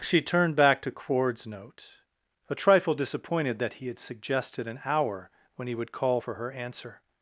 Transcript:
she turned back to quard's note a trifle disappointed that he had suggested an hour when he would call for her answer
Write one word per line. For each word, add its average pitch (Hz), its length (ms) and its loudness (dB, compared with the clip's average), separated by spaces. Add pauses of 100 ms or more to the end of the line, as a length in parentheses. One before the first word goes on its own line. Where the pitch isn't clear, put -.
she - 200 4
turned 170 340 2
back 139 260 6
to 127 100 -6
quard's 127 540 -2
note 107 400 -14 (640)
a 147 60 -2
trifle 180 400 6
disappointed 139 640 -2
that 117 160 -4
he 131 120 -10
had 120 120 -8
suggested 127 680 -4
an 113 160 -12
hour 127 460 -2 (260)
when 127 120 -8
he 123 80 -4
would 117 160 -6
call 127 280 0
for 117 180 -4
her 120 180 -8
answer 123 480 -10 (220)